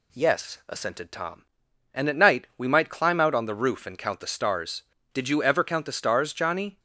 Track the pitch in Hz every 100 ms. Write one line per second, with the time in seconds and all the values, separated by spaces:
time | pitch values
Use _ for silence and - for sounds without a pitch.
0 | _ 123 156 107 - - - - 104 85
1 | 85 - 85 87 _ _ _ _ _ 127
2 | 143 143 196 127 - - 127 151 160 -
3 | 165 175 156 131 110 104 127 123 - 92
4 | 107 95 - - 110 92 80 - _ _
5 | _ 135 127 147 131 165 165 165 147 -
6 | 117 120 147 - 165 185 202 190